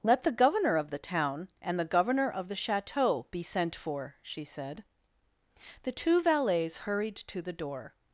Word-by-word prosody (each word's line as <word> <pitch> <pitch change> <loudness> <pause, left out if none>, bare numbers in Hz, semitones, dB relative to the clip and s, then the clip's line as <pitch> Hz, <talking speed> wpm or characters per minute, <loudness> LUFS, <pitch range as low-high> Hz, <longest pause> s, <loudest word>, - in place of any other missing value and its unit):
"Let 235 +4 +5
the 335 - +3
governor 290 - +5
of 150 -1 -1
the 145 - -4
town 155 +2 -2
and 175 0 -2
the 170 - +1
governor 255 +11 +3
of 190 -1 -5
the 200 - -6
chateau 210 +6 +1
be 175 -1 -6
sent 170 -1 -2
for," 140 -3 -6
she 155 -1 -8
said. 145 +6 -9 1.0
The 255 - -3
two 340 +5 +3
valets 200 - +3
hurried 205 +1 -2
to 180 - -6
the 180 - -6
door. 145 -6 -8
180 Hz, 175 wpm, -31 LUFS, 160-245 Hz, 1.0 s, Let